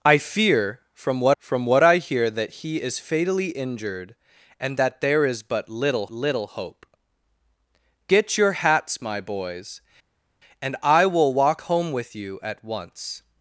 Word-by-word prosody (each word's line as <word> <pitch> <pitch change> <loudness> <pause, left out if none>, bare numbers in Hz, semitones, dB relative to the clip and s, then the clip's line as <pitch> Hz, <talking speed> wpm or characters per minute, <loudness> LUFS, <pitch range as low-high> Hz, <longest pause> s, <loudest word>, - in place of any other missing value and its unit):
I 150 0 +8
fear 145 - +1
from 130 -1 -3
what 135 +3 +5
from 125 -1 -4
what 130 +5 +5
I 170 +1 +9
hear 125 -9 -1
that 110 0 -4
he 160 0 -6
is 125 -2 -4
fatally 185 +3 -1
injured, 110 - -7 0.5
and 135 0 -4
that 130 -1 0
there 145 +1 +3
is 120 -5 -2
but 110 - -5
little 115 -2 -2
little 115 -2 -3
hope. - - -12 1.2
Get 210 +3 +4
your 200 -1 +5
hats, 155 -5 +1
my 105 -3 -5
boys, 90 -2 -9 0.8
and 135 0 -4
I 155 +5 +6
will 160 -7 +3
walk 140 +3 +2
home 170 -1 -1
with 120 -4 -6
you 95 -2 -10
at 110 0 -8
once." 110 -6 -9
130 Hz, 155 wpm, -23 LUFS, 110-155 Hz, 1.2 s, I